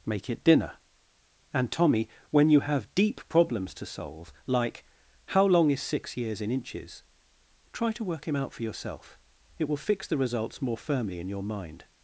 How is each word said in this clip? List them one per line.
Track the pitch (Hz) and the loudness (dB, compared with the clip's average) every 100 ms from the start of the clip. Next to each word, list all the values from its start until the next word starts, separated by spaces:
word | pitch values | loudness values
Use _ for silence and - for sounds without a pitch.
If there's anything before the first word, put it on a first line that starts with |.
Make | - 107 - | -4 -4 -4
it | 117 | 0
dinner; | - 151 90 - _ _ _ _ _ _ _ | 6 6 4 -10 _ _ _ _ _ _ _
and, | 135 123 | -2 -2
Tommy, | - 165 113 110 - _ | 2 4 4 0 -10 _
when | 151 151 | 4 6
you | 147 | 6
have | 143 143 - | 4 -4 0
deep | - 208 - - | 0 0 -2 2
problems | 160 170 110 92 | 2 4 0 -6
to | - | -10
solve, | - - 80 78 85 - - | -12 -10 -10 -10 -16 -14 -2
like | 127 120 - _ _ _ _ - | 0 0 -6 _ _ _ _ -2
how | 190 | 0
long | 196 175 156 | 4 4 4
is | 139 | 2
six | - 147 - - | -2 -6 -4 -6
years | 117 104 | -6 -4
in | 107 | -2
inches, | 127 123 85 82 - _ _ _ _ _ _ _ | -4 -4 -12 -12 -18 _ _ _ _ _ _ _
try | - 233 | -4 -4
to | 214 | -2
work | 196 160 - | -4 -4 -2
him | 143 | -2
out | 139 | -2
for | - | -4
yourself. | 113 - 110 76 - - _ _ _ - | -6 -6 -8 -10 -14 -20 _ _ _ -6
It | 151 | -2
will | 143 | -2
fix | - 202 - | 0 -2 0
the | 139 | 0
results | 127 117 113 - | 0 0 -4 -4
more | 127 113 | -4 -4
firmly | - 139 107 90 | -2 -2 -2 -4
in | 90 | -6
your | 98 | -4
mind." | 101 104 85 78 - _ | -4 -6 -6 -12 -20 _